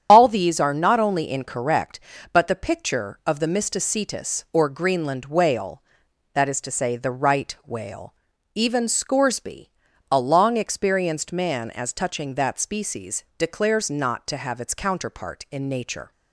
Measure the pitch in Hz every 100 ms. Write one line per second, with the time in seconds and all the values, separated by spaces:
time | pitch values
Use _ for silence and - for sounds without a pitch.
0 | - 214 247 208 175 160 143 143 180 233
1 | 214 180 156 135 127 123 131 143 - -
2 | - - - 175 170 185 - 330 - 131
3 | 101 - - 147 160 190 - 190 - 220
4 | 196 - - - - 165 147 135 180 180
5 | 151 131 135 160 170 117 95 - _ _
6 | _ _ _ 143 139 135 135 - 123 120
7 | 131 127 143 143 - - - 117 104 95
8 | 92 _ _ _ _ - 233 240 233 -
9 | - 269 269 220 - - - _ _ _
10 | _ 135 127 165 214 233 - - 196 190
11 | 175 156 - 175 180 131 113 - 123 -
12 | 180 - 143 131 131 - - 208 208 107
13 | 95 - _ _ 160 - 214 220 208 147
14 | 131 113 - 143 - 120 120 - 196 185
15 | 113 - 90 - - 139 139 131 120 -
16 | 67 _ _